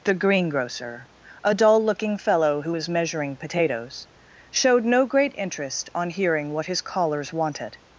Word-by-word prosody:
The 200 Hz, -2 st, +2 dB
greengrocer, 145 Hz, -11 st, -1 dB, 0.3 s
a 205 Hz, -, +3 dB
dull 220 Hz, +1 st, +6 dB
looking 215 Hz, -1 st, -1 dB
fellow 155 Hz, -6 st, +2 dB
who 165 Hz, +3 st, -5 dB
was 165 Hz, 0 st, -4 dB
measuring 160 Hz, -5 st, -2 dB
potatoes, 155 Hz, -6 st, -3 dB, 0.4 s
showed 245 Hz, -2 st, +4 dB
no 245 Hz, +3 st, +4 dB
great 275 Hz, +1 st, +2 dB
interest 155 Hz, -9 st, -5 dB
on 175 Hz, 0 st, -2 dB
hearing 165 Hz, -5 st, -1 dB
what 155 Hz, +1 st, -4 dB
his 180 Hz, -1 st, -2 dB
callers 150 Hz, -6 st, -3 dB
wanted. 160 Hz, -3 st, -5 dB
170 Hz, 150 wpm, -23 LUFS, 150-205 Hz, 0.4 s, dull